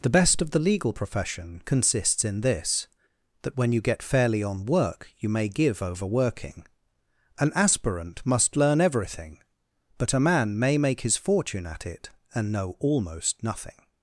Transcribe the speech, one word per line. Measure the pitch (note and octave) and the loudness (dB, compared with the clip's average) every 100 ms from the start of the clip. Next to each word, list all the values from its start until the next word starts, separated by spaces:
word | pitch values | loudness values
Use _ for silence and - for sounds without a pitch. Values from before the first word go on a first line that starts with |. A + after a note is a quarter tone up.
The | C3 | 4
best | F3 F3+ - | 6 6 4
of | D#3+ | 2
the | D#3+ | 2
legal | E3+ G#3 A#2 | 2 2 0
profession | - G2+ G#2 F#2 - E2+ E2+ | -2 -4 -2 -4 -8 -12 -14
consists | - C3+ - A2+ - - | -2 2 2 0 0 0
in | A2 G2+ | -2 0
this; | C3 F2+ - - - _ _ _ _ _ | 0 0 -2 -4 -6 _ _ _ _ _
that | - B2+ | -6 0
when | A#2+ | 2
you | A#2 | 2
get | A#2+ G#2+ | 0 -2
fairly | - C3+ A#2+ A2 | 0 2 4 2
on | G2+ G2 | -2 -4
work | G2+ F3 G#2+ - - _ | 0 0 0 -4 -18 _
you | G#2+ | -2
may | A2 G#2+ | 0 0
give | F#2+ D#3 G#2 | 2 0 0
over | F#2 F2 G2 | -6 -4 -2
working. | A#2+ B2+ - - E2+ - _ _ _ _ _ _ - | 0 0 -2 -12 -14 -20 _ _ _ _ _ _ -2
An | D3 | 0
aspirant | F3 G3+ - A#2 F2 E2+ - | 2 2 2 -2 -4 -8 -6
must | B2 B2 - | 0 2 2
learn | D3 C#3+ D3 | 2 4 4
everything; | F3+ C3 F#2 - D#2+ D2+ _ _ _ _ _ - | 2 2 -4 -8 -14 -18 _ _ _ _ _ -4
but | A#2+ | 0
a | C3+ | 2
man | D3+ F3 G#2+ G#2 | 4 2 0 0
may | C3 D3 | 2 2
make | C#3+ B2+ | 0 0
his | A#2 - | -2 -2
fortune | - G3 - G2 E2+ | 0 0 0 -6 -8
at | D#2+ | -8
it, | F2 E2+ - - _ | -10 -12 -16 -20 _
and | A#2+ G#2 | -4 -2
know | G#2 F#2+ - | -2 -4 -2
almost | C#3 D3 F2+ D#2+ - - | 0 0 -2 -4 -6 -4
nothing. | A2+ - - - _ _ | -6 -6 -12 -18 _ _